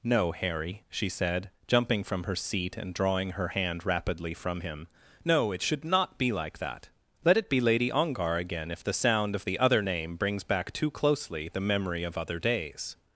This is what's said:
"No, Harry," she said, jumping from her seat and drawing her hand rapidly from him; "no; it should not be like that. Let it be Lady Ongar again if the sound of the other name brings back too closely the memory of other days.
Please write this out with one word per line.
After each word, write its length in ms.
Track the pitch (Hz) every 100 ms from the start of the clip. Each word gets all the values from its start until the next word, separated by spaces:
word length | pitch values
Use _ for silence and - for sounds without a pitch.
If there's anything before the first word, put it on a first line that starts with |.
"No, 280 | 120 120 87
Harry," 520 | 82 92 82 82 101 _
she 200 | - 95
said, 420 | - 90 90 95 _ -
jumping 360 | 123 120 110
from 200 | - 92
her 120 | 87
seat 400 | 92 - 98 90
and 180 | - 90
drawing 380 | 90 95 95 92
her 180 | 92 90
hand 380 | 98 90 85
rapidly 480 | 92 87 - 82 85
from 280 | 82 92 87
him; 260 | 82 76 82 _ - -
"no; 260 | 165 165 110
it 100 | 92
should 220 | - 147
not 360 | 156 190 185 -
be 120 | 127
like 280 | 98 78 -
that. 300 | 73 60 - _ _ _
Let 120 | 160 202
it 120 | -
be 100 | 131
Lady 320 | 117 117 123
Ongar 460 | 139 165 117 85 85
again 340 | 90 85 80
if 120 | 82
the 100 | -
sound 420 | - 123 110 104
of 100 | 101
the 140 | - 95
other 240 | 127 120
name 360 | 98 87 80 85
brings 260 | 101 101
back 280 | - 95 -
too 180 | - 151
closely 580 | - 147 147 - 82 76
the 120 | 95
memory 420 | 101 101 92 85
of 140 | 87 85
other 220 | 82 85
days. 580 | 113 117 76 - - - _